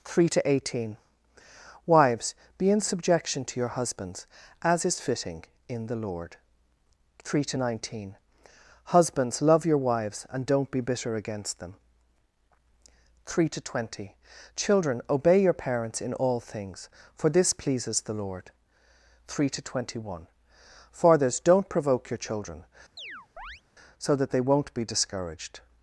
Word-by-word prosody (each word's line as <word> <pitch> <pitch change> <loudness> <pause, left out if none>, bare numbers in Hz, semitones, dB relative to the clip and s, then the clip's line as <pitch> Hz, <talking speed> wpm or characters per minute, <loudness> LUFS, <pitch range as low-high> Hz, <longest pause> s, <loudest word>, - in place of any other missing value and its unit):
Three 170 -2 +3
to - - +1
eighteen 120 -5 -1 0.9
Wives, 145 -9 +5 0.2
be 190 +1 +2
in 210 +1 +4
subjection 170 - 0
to 125 - -7
your 120 -1 -1
husbands, 110 -8 -6 0.4
as 170 0 +3
is 180 -2 0
fitting 90 -7 -5 0.2
in 115 -3 -7
the 120 - -5
Lord. 90 -7 -8 0.9
Three 145 -2 -1
to 140 - -4
nineteen 110 -5 -5 0.7
Husbands, 145 -9 +3
love 160 +2 +6
your 155 -3 +4
wives, 115 -6 -2
and 130 0 -5
don't 140 -1 +1
be 130 - -2
bitter 125 -2 -3
against 105 -1 -6
them. 90 +2 -14 1.5
Three 165 -3 +1
to 160 - -8
twenty 110 -5 -8 0.4
Children, 155 - +2
obey 170 +7 +5
your 180 -3 +5
parents 120 -6 -4
in 125 - -5
all 125 -2 0
things, 100 -6 -12 0.2
for 160 - +1
this 180 +3 +5
pleases 115 -5 -2
the 110 - -8
Lord. 95 -3 -9 0.8
Three 145 -2 -1
to - - -6
twenty 120 -3 -7
one 85 -5 -11 0.7
Fathers, 140 -8 +5
don't 185 +3 +5
provoke 140 -9 0
your 120 - -5
children, 105 -8 -8 1.3
so 145 - +1
that 135 -1 -1
they 130 - +2
won't 140 +1 +2
be 120 -2 -4
discouraged. 95 -6 -3
125 Hz, 135 wpm, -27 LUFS, 110-155 Hz, 1.5 s, love